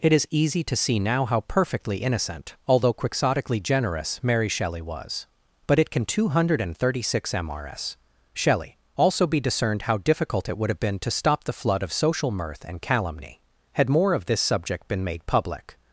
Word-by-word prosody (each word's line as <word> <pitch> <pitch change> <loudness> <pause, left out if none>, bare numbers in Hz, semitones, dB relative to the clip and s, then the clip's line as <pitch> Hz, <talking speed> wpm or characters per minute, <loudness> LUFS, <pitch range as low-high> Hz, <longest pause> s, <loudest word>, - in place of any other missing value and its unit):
It 160 -1 +5
is 155 - +5
easy 155 +2 +2
to - - -3
see 120 -5 +2
now 120 +6 +1
how 115 -1 +1
perfectly 110 - -1
innocent, 115 -1 -3
although 125 -2 +5
Quixotically 130 +1 0
generous, 95 - -1
Mary 115 -3 +2
Shelley 85 -5 -2
was; 80 -1 -7 0.4
but 145 - +5
it 160 - +4
can 115 - -1
two 215 0 +1
hundred 165 -1 +3 0.2
thirty 125 +1 0
six - - -2
M 80 -4 -4
R 75 0 -9
S. 65 -2 -7 0.4
SHELLEY. - - +1 0.2
also 180 0 +4
be 150 -1 +1
discerned 120 -5 0
how 115 0 +1
difficult 155 - 0
it - - -4
would 110 0 -1
have 110 - -2
been 100 -3 -2
to - - -3
stop - - +2
the - - -6
flood 95 0 0
of 90 - -6
social 155 - +1
mirth 85 -7 -7
and 85 0 -11
calumny, 80 - -3 0.3
had 140 -2 +2
more 175 +7 +4
of 105 - -1
this - - 0
subject - - 0
been 95 -1 -2
made 85 -2 -6
public. - - -2
115 Hz, 195 wpm, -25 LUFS, 95-145 Hz, 0.4 s, It